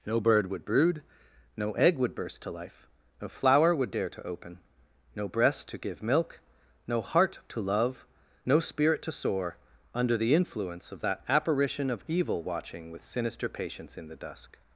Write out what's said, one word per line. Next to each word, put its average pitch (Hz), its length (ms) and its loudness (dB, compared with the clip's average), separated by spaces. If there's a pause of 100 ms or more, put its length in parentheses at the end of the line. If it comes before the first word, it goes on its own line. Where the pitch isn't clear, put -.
No 110 140 0
bird 107 300 4
would 90 160 -4
brood, 151 380 2 (520)
no 107 180 -2
egg 151 240 4
would 123 180 0
burst - 260 -6
to 98 100 -8
life, 87 360 -12 (340)
no 104 60 -6
flower 147 480 4
would 131 160 -2
dare 98 180 -2
to - 180 -10
open, 90 320 -10 (560)
no 104 120 -4
breast 117 420 2
to - 80 -10
give 92 240 -8
milk, 135 380 0 (480)
no 120 140 0
heart - 380 2 (100)
to 117 120 -4
love, 107 440 0 (380)
no 139 160 4
spirit 156 440 0
to 165 80 -6
soar, 95 460 -2 (360)
under 120 240 2
the 113 160 4
influence 101 580 -2
of 92 100 -10
that 98 280 -2
apparition 139 640 0
of 113 160 -6
evil 131 340 0
watching 85 480 -6
with 82 140 -12
sinister 117 440 -4
patience - 480 -8
in 82 120 -12
the 78 80 -12
dusk. - 420 -14 (180)